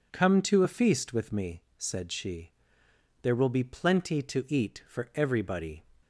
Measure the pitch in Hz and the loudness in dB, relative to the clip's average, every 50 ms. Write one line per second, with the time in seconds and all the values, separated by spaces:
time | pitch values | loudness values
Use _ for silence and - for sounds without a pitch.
0 | _ _ - - 185 185 196 196 185 - 208 196 185 - - - 240 226 165 127 | _ _ -2 2 4 6 6 4 4 4 4 4 4 2 2 2 4 4 4 2
1 | - - 120 113 107 - 107 104 95 87 82 82 _ _ _ _ - - - 95 | -2 -4 -4 -4 -4 -2 -4 -4 -4 -6 -8 -12 _ _ _ _ -10 -8 -6 -6
2 | 90 85 - - - 98 87 82 85 _ _ _ _ _ _ _ _ _ _ _ | -8 -8 -10 -8 -8 -8 -8 -8 -12 _ _ _ _ _ _ _ _ _ _ _
3 | _ _ _ _ - 123 120 120 135 131 123 131 123 131 - - - 170 185 185 | _ _ _ _ -2 0 2 2 2 2 2 -2 -4 -4 -8 -2 2 2 2 2
4 | - - 160 147 131 - - 135 127 - 151 139 107 98 _ - _ _ - 123 | 0 -2 -4 -4 -4 -4 -6 -6 -4 -2 0 0 0 -2 _ -16 _ _ -8 -8
5 | - _ _ 147 151 135 127 113 98 92 95 87 82 80 78 80 _ _ _ _ | -8 _ _ -2 0 2 2 0 0 -2 -6 -6 -6 -8 -12 -14 _ _ _ _
6 | _ | _